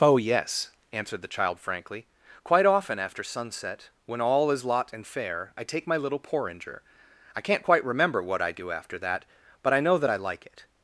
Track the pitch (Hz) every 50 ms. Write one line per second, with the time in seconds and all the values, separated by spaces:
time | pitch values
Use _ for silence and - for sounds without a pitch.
0 | 151 147 139 127 107 110 120 110 - - - - - - _ _ _ _ - 110
1 | 104 - 110 95 90 - - - 98 90 87 - - - 92 87 - - 101 -
2 | - _ _ _ _ - - - _ - 170 185 196 202 196 196 190 - 110 101
3 | 95 95 - - 101 - - 123 120 117 - - - 92 98 - - - _ _
4 | _ - 117 120 117 120 131 143 151 147 143 131 123 127 120 123 123 - - 110
5 | 107 - - 139 113 92 85 85 95 98 _ - 113 - - 160 - 170 165 156
6 | 139 139 139 147 - - - 147 120 92 85 87 - - - - _ _ _ _
7 | - _ - _ - - - 113 - - 202 - - - 170 160 - 127 120 135
8 | 165 180 135 101 90 90 95 90 87 85 85 - 90 90 85 80 - - 90 85
9 | 92 90 90 92 - _ _ _ _ - - _ - 135 139 139 147 170 185 170
10 | 143 127 107 98 98 95 90 - - - _ - - _ _ _